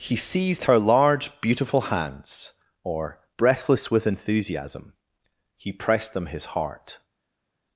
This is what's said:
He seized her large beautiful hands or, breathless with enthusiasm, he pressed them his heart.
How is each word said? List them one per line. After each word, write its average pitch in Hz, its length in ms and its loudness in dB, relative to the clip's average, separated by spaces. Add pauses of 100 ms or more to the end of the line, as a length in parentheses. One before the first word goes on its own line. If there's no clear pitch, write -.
He 123 120 -2
seized 185 500 4
her 127 160 4
large 131 640 2
beautiful 123 400 0
hands 73 720 -4 (300)
or, 80 360 -6 (160)
breathless 127 540 2
with 113 160 0
enthusiasm, 98 880 -4 (640)
he 98 160 -10
pressed 110 400 -2
them 87 140 -6
his 76 180 -8
heart. - 540 -8 (760)